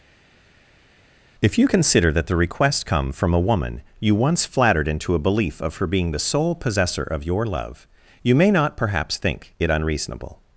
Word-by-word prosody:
If - - +2
you 250 +4 +5
consider 160 - +4
that 85 - -1
the 90 - 0
request 140 +12 +1
come 65 -1 -2
from 85 +3 -1
a 85 - +3
woman - - -1 0.2
you 105 -1 +2
once 145 +10 +2
flattered 110 - +2
into 75 +3 -2
a 85 - +1
belief 100 +6 -1
of - - -6
her - - -2
being 90 -4 -1
the 75 - -5
sole 160 - 0
possessor 100 - -1
of 80 -1 -7
your 90 +6 -1
love, 100 - -8 0.4
you 125 - +3
may 180 +10 +6
not 150 -7 +2
perhaps 100 - -2
think - - -4
it 85 -1 0
unreasonable. 80 -1 -4
95 Hz, 180 wpm, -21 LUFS, 80-135 Hz, 0.4 s, may